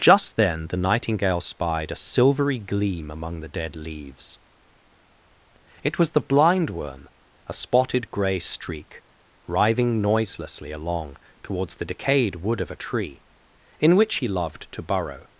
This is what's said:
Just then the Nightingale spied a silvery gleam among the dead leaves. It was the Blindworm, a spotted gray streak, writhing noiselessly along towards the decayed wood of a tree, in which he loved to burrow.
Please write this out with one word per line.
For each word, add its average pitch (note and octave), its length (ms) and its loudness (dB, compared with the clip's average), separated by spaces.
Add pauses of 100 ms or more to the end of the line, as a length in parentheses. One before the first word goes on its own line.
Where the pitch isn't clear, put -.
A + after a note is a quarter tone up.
Just - 340 6
then E2 340 2
the F2+ 120 -2
Nightingale F#2+ 600 2
spied D#2+ 500 -4
a - 100 -6
silvery C#3 560 2
gleam G2 540 -2
among E2 300 -6
the D#2 120 -10
dead E2 220 -6
leaves. D2+ 640 -12 (1400)
It - 160 -2
was E3+ 120 4
the - 180 0
Blindworm, C3 800 2 (420)
a - 40 -6
spotted B2+ 600 0
gray G2 260 0
streak, - 640 -8 (460)
writhing A2+ 520 2
noiselessly G#2 720 0
along D#2 460 -4 (260)
towards F#2 320 -4
the - 100 -6
decayed A2+ 520 0
wood G2 240 -2
of F2 100 -4
a F2+ 60 -8
tree, F#2 460 -6 (580)
in E3+ 160 6
which G#3+ 200 2
he A#2+ 140 -2
loved F2 440 -4
to - 100 -8
burrow. E2+ 460 -4 (120)